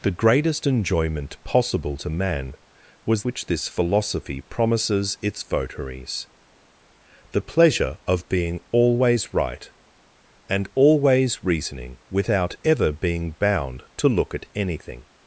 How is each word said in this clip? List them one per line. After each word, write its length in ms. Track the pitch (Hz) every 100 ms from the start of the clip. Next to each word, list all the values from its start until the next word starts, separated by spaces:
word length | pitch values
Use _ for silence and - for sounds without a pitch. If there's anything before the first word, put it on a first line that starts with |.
The 80 | 107
greatest 540 | 87 113 131 156 151
enjoyment 720 | 143 127 98 87 80 78 71 -
possible 520 | - 127 - 87 73
to 140 | 69 78
man 460 | 82 95 76 65 71 _ _ - _
was 200 | - 110
which 220 | 123 - -
this 200 | 82 -
philosophy 720 | - 87 101 - 82 - 67
promises 800 | - - 113 113 - 101 98 -
its 220 | 104 -
votaries 840 | - 76 67 - 67 65 64 - - _ _ _ _ _ _ _ _ - -
the 80 | 101
pleasure 560 | - - 165 - 69 71 -
of 220 | 92 -
being 320 | 92 85 85 _
always 600 | 120 120 120 123 120 -
right, 380 | 87 67 64 - _ _ _ _ _ _ _ -
and 220 | 98 98 -
always 680 | 143 156 139 131 131 -
reasoning 560 | 90 82 - 67 62 64 _
without 460 | 95 98 101 90 -
ever 260 | 156 147 85
being 440 | 76 87 85 85
bound 500 | - 101 92 67 64 - -
to 100 | 139
look 260 | 101 76
at 120 | - - 107
anything. 520 | 95 78 - 62 - _